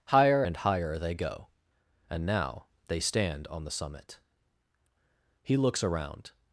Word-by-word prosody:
Higher 140 0 +7
and 85 -12 0
higher 85 -5 0
they 85 0 -3
go, - - -6 0.6
and 85 0 -4
now 95 -11 -1 0.2
they 85 - -2
stand 85 -6 0
on 80 -1 -9
the 75 - -10
summit. 75 -4 -8 1.2
He 135 - +2
looks 130 -3 +3
around. 85 -7 -4
85 Hz, 140 wpm, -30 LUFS, 80-105 Hz, 1.2 s, Higher